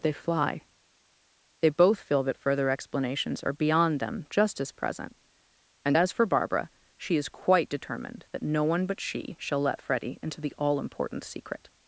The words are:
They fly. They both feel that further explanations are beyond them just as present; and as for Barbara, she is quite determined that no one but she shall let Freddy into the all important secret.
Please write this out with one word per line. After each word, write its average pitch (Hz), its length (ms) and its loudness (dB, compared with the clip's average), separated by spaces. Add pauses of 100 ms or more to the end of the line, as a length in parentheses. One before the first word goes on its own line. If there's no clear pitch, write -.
They 156 100 2
fly. 160 500 -2 (1000)
They 160 80 6
both 185 300 6
feel 139 240 0
that 131 140 0
further 139 320 0
explanations 135 760 -4
are - 100 -2
beyond 156 460 2
them 117 300 -4
just 214 300 2
as 135 120 -2
present; - 440 -6 (680)
and 143 100 4
as 175 200 4
for 233 120 2
Barbara, 135 460 0 (260)
she - 200 -2
is 147 120 -2
quite 180 400 2
determined - 640 -8
that - 120 -8
no 151 200 0
one 170 240 0
but - 140 -6
she - 400 -8
shall 143 200 -2
let 139 200 -2
Freddy 127 420 -4
into 156 180 -8
the 147 160 -6
all 147 220 0
important - 460 -6
secret. - 440 -10 (180)